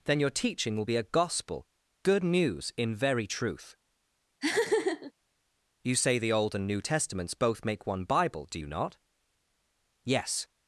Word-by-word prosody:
Then 145 -1 +3
your 140 -1 +3
teaching 165 - -1
will 110 0 -2
be 115 +2 -1
a 115 - +1
gospel, 165 - 0 0.4
good 195 0 +4
news 175 -5 +2
in 115 -2 -1
very 120 -3 +1
truth. - - -5 2.1
You 125 +1 +1
say 125 0 +5
the 115 -1 +1
Old 105 -1 +2
and 100 -1 -2
New 100 -1 -1
Testaments 95 - -1
both 115 -3 0
make 105 -1 -3
one 95 -2 -3
Bible, - - +1
do 85 - -7
you 75 -3 -9
not?" 75 - -4 1.1
"Yes." - - 0
115 Hz, 150 wpm, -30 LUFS, 105-145 Hz, 2.1 s, say